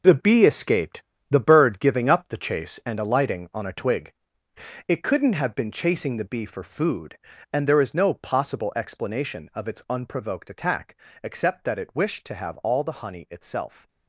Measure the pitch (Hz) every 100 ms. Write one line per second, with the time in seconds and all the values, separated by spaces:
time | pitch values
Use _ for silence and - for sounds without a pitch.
0 | 185 143 202 233 180 - - 107 82 -
1 | _ _ _ 135 113 156 127 95 139 123
2 | 120 180 _ 110 - 90 80 - - 107
3 | 107 127 131 92 87 107 98 - 131 104
4 | 78 _ _ _ _ _ - - - 170
5 | - 277 269 165 131 - 110 - 170 175
6 | 143 117 101 120 104 - 90 - 165 98
7 | 76 - _ - - 147 143 147 135 160
8 | 190 - - 131 143 117 104 - - -
9 | 107 113 143 87 73 110 107 - - 127
10 | 123 131 107 92 - 101 175 135 - _
11 | - - - - 160 - 127 101 92 139
12 | 202 - - 98 90 82 107 127 151 139
13 | 104 90 - 87 - 117 - - _ _